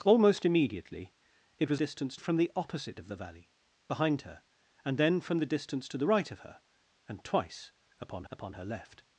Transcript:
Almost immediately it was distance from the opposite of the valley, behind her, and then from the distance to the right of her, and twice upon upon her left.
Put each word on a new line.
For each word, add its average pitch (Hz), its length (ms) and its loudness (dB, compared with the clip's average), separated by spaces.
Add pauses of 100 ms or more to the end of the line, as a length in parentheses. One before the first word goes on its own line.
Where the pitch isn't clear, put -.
Almost 208 420 8
immediately 110 680 0 (460)
it 143 100 0
was 143 120 0
distance 135 440 -4
from 170 160 -2
the 170 200 2
opposite - 440 -6
of 90 100 -16
the 101 80 -8
valley, 85 340 -16 (380)
behind 147 340 0
her, 80 200 -16 (420)
and 135 120 0
then 165 240 4
from 170 180 -2
the 156 80 0
distance 139 420 -4
to 139 100 -8
the 139 80 -2
right 208 240 2
of - 100 -14
her, - 200 -18 (480)
and 113 160 -10
twice - 480 -4 (280)
upon - 300 -10
upon - 220 -12
her 95 120 -12
left. - 400 -12 (140)